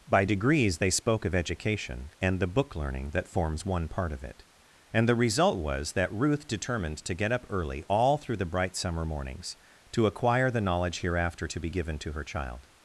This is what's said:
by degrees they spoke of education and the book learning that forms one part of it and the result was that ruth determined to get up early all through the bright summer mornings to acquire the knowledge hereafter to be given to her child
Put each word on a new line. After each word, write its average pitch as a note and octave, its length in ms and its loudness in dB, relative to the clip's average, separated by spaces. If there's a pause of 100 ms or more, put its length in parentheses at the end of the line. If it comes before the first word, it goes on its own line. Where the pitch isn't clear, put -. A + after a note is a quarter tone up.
by G2 180 6
degrees G#2+ 560 4
they F#2+ 100 4
spoke A2 360 2
of F#2 100 2
education E2+ 720 -2 (120)
and F#2 180 2
the F#2 80 2
book A#2+ 280 0
learning C#2 360 -4
that F2 160 -2
forms D#2+ 380 -2
one F2 220 -2
part F2 240 -4
of C#2+ 120 -8
it - 200 -14 (480)
and A2+ 160 4
the A#2+ 80 6
result A#2+ 440 2
was D2 320 -2
that F#2 200 2
ruth D3 360 0
determined F#2+ 520 -4
to - 140 -6
get G2+ 180 0
up B2 180 -2
early D#2 380 -4
all B2 300 2
through A#2 200 -6
the F#2+ 80 0
bright F#2 300 -2
summer E2 300 -2
mornings C#2+ 500 -6 (360)
to A2+ 160 4
acquire B2 420 2
the A#2 120 0
knowledge F2 380 0
hereafter E2+ 480 0
to E2 140 -6
be E2 100 -4
given D#2+ 320 -2
to D#2+ 120 -8
her D2 120 -6
child C2 440 -8 (160)